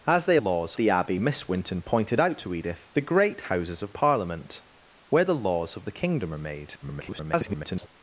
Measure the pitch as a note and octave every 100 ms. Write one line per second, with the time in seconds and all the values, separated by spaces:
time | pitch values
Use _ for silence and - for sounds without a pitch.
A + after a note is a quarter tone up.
0 | - F3 E3 D#3+ G2+ F2 E2 - A2 F#2
1 | F2+ F#2 B2 C#3 - F#2 F2+ F2+ - A#2
2 | G#2 A#2+ F3 D3+ G2 E2+ E2+ E2+ - D3+
3 | C#3 F3 G#3 - - F#2 F2 E2+ G2+ -
4 | D3 C3 F2 E2 - - - - - -
5 | - D3+ F3 D#3+ G2+ F2 E2 - G2+ -
6 | F3+ D#3+ F2 D2+ D#2 D2 D2 - C#2 C#2+
7 | - F2 D#2 E3+ - D2+ D#3 F3+ - -